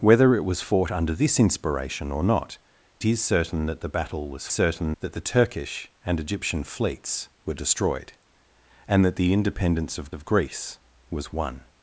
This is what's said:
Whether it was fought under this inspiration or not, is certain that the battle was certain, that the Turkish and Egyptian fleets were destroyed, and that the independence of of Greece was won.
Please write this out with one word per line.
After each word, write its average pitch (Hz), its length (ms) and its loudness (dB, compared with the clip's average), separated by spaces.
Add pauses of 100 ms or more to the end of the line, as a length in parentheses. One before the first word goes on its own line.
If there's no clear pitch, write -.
Whether 117 320 8
it 101 100 2
was 90 180 0
fought 92 300 0
under 82 220 0
this 113 260 0
inspiration 71 720 0
or 73 120 -2
not, 98 340 0 (460)
is 110 180 0
certain 82 440 0
that 76 160 -6
the 80 80 -6
battle 78 400 -6
was 67 200 -12
certain, 82 520 0
that 87 100 -6
the - 80 -8
Turkish - 720 -2 (140)
and 87 120 0
Egyptian 80 460 -4
fleets - 640 -6 (160)
were 78 100 -4
destroyed, 71 600 -2 (760)
and 98 160 4
that 92 120 2
the 92 180 4
independence 87 640 0
of 76 160 -10
of 76 160 -14
Greece - 500 -2 (320)
was 73 240 -6
won. 69 300 -6 (200)